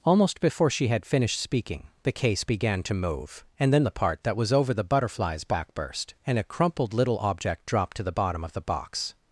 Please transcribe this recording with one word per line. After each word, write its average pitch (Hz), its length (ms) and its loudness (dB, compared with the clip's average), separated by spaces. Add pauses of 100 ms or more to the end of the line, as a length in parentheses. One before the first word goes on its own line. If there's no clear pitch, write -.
Almost 190 360 4
before 160 320 2
she 139 160 0
had 110 180 0
finished 127 340 0
speaking - 480 -4 (160)
the 135 80 0
case 113 320 0
began 107 400 0
to 107 120 -4
move 85 500 -4 (140)
and 135 160 4
then 147 100 6
the 110 60 0
part - 340 -2
that 110 120 0
was 110 140 -2
over 135 220 2
the 101 160 -2
butterfly's 104 560 -2
back 82 300 -4
burst - 400 -8 (120)
and 123 120 0
a 104 60 0
crumpled 151 500 -2
little 117 240 2
object 98 480 -2
dropped 98 320 -2
to 110 60 -6
the 90 80 -4
bottom 87 340 -2
of 80 80 -8
the 85 100 -8
box. - 540 -6 (160)